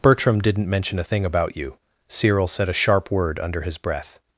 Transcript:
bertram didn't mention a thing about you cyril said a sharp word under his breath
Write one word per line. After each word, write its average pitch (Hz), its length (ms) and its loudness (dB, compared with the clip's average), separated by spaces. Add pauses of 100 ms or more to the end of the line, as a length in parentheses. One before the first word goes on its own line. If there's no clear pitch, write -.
bertram 123 400 4
didn't 101 280 0
mention 98 280 -2
a 87 60 -4
thing 101 240 -2
about 85 320 -2
you 69 200 -8 (300)
cyril 101 400 2
said 95 220 -2
a 90 40 -4
sharp 98 380 2
word 85 260 -2
under 85 260 -4
his 82 140 -6
breath - 440 -8 (160)